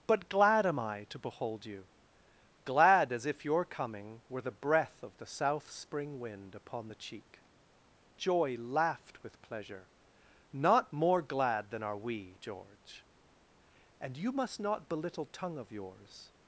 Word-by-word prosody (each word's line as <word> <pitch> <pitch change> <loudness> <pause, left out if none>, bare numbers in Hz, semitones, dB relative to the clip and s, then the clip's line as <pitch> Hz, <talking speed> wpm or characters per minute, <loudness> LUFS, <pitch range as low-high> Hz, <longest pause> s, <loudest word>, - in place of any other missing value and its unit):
But 220 -5 +3
glad 205 +2 +7
am 170 -6 +1
I 105 -3 -5
to - - -12
behold 110 -2 -7
you, 100 -3 -13 0.8
glad 160 +1 +8
as 120 +1 -4
if 150 +1 -4
your 160 +4 +2
coming 110 -4 -9
were 130 0 -7
the 130 - -6
breath 150 +1 +1
of - - -14
the - - -14
south 145 0 -2
spring 145 -2 -8
wind 100 -5 -12
upon 120 -3 -11
the 110 - -14
cheek." - - -14 0.8
Joy 170 -8 +1
laughed 150 +7 -2
with - - -16
pleasure. 100 -4 -12 0.6
"Not 190 - +4
more 170 +4 +3
glad 130 -9 -1
than 115 -2 -7
are 105 -1 -4
we, 100 -4 -8
George. - - -14 0.9
And 130 -2 -9
you 225 +11 -2
must 260 -4 -3
not 210 +1 -3
belittle 165 -1 -5
tongue 175 -1 -8
of 120 -6 -12
yours. 95 -3 -14
135 Hz, 155 wpm, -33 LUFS, 110-165 Hz, 0.9 s, glad